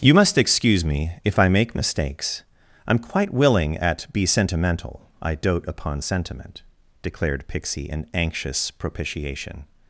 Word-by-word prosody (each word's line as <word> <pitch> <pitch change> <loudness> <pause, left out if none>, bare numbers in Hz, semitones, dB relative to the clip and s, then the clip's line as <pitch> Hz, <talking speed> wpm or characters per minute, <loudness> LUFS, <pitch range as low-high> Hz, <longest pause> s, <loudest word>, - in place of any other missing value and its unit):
You 140 +4 +9
must 205 0 +7
excuse 105 -7 +5
me 75 +1 -2
if 105 -3 -1
I 95 - +7
make 110 +5 +2
mistakes. 70 0 -2 0.5
I'm 115 - +4
quite 195 - -1
willing 110 - +3
at 85 -1 -1
be 100 -3 0
sentimental; 90 -2 0 0.2
I 80 -1 -3
dote 90 0 -1
upon 70 -2 -6
sentiment," 90 +3 -6 0.4
declared 70 -2 -4
Pixie 70 - -5
in 75 0 -7
anxious 80 -6 -1
propitiation. 70 -2 -7
85 Hz, 140 wpm, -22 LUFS, 80-105 Hz, 0.5 s, You